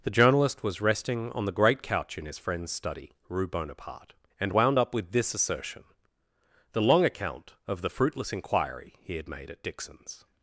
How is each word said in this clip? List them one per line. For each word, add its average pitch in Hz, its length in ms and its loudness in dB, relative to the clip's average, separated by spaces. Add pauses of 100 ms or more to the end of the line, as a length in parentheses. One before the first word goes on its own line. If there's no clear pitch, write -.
The - 60 -4
journalist 131 540 4
was 98 180 -4
resting 117 520 0
on 110 120 -2
the 98 60 0
great 107 320 4
couch - 340 -4
in 80 80 -10
his 76 140 -10
friend's 87 320 -4
study, - 400 -8 (180)
Rue 92 180 -2
Bonaparte, 76 640 -8 (260)
and - 140 -2
wound 127 280 6
up 123 160 2
with 98 200 -4
this 117 220 0
assertion - 500 -6 (880)
the 110 100 0
long 156 240 6
account - 480 -6 (140)
of 92 140 -6
the 90 80 -2
fruitless 135 420 -2
inquiry 73 680 -4
he 90 160 -10
had 76 120 -8
made 71 240 -12
at - 100 -16
Dixon's. - 600 -12 (180)